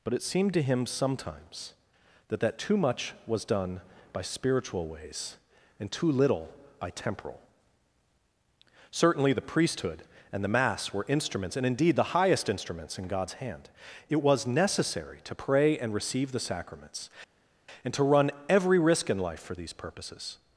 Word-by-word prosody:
But 115 - -3
it 125 - -1
seemed 190 +2 +1
to 175 - +3
him 130 -3 +1
sometimes 125 - -5 0.6
that - - -3
that - - 0
too 210 - +1
much 155 -11 0
was 110 -4 -2
done 90 -1 -2 0.3
by - - -5
spiritual 130 -10 -2
ways 80 -1 -9 0.4
and 105 -2 -8
too 165 +7 +1
little 130 - +2 0.3
by - - -6
temporal. - - -8 1.5
Certainly 145 -5 +4
the - - -3
priesthood 165 +1 0 0.3
and 100 - -4
the 100 - -2
mass 125 +3 +2
were 100 +1 -3
instruments, 140 -8 -1
and, 130 - -1
indeed, 150 +7 +3
the - - +2
highest 180 +2 +4
instruments 85 -6 -5
in 95 -2 -9
God's 95 -2 -3
hand; 95 - -11 0.4
it 155 0 +2
was 140 -4 +4
necessary 185 +11 +1
to - - -9
pray 145 +3 +3
and 110 -3 -4
receive 130 +5 -2
the 120 - -2
sacraments, - - -8 0.8
and - - -4
to 140 - +1
run 145 0 +6 0.2
every 185 -1 +6
risk 165 +1 +4
in 95 - +1
life 85 -4 -4
for 90 - -10
these 85 -3 -10
purposes. - - -11
130 Hz, 160 wpm, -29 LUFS, 100-155 Hz, 1.5 s, run